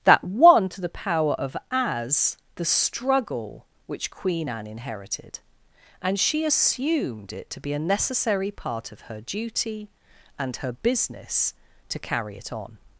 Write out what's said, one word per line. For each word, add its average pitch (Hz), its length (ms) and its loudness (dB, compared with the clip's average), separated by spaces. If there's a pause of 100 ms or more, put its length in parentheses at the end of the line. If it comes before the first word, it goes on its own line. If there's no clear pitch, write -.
That - 180 10
one 214 460 8
to 190 120 -10
the 175 80 -4
power 160 440 0
of 139 240 -2 (160)
as 147 680 0 (180)
the 170 100 -4
struggle 135 1000 -2 (200)
which - 240 -6
Queen 165 400 -2
Anne 110 180 -6
inherited, 107 760 -8 (600)
and 196 180 0
she 311 260 0
assumed 247 880 0
it 98 180 -10
to 139 100 -10
be 143 120 -4
a 147 60 -2
necessary 196 720 0
part 117 420 -6
of - 100 -18
her 110 180 -10
duty 214 680 -6 (480)
and 131 180 -2
her 127 160 -4
business - 840 -2 (340)
to - 100 -8
carry 107 400 -4
it - 160 -10
on. 110 260 -8 (220)